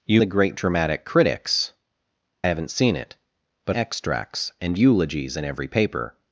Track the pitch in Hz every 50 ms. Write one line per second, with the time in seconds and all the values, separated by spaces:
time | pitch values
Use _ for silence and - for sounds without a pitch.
0 | _ - 107 113 113 95 95 98 98 98 - - - 92 87 85 82 78 76 -
1 | _ - - 165 156 87 62 - _ - - - - - _ _ _ _ _ _
2 | _ _ _ _ _ _ _ _ - 90 85 82 80 - - - 127 123 90 67
3 | 60 _ - _ _ _ _ _ _ _ _ _ _ - 95 117 113 - - -
4 | - - 69 57 52 _ - - - - _ _ - 87 87 95 120 135 120 95
5 | 82 73 80 76 67 65 65 76 73 71 69 67 69 67 - 113 107 - - -
6 | 58 58 _ _ _ _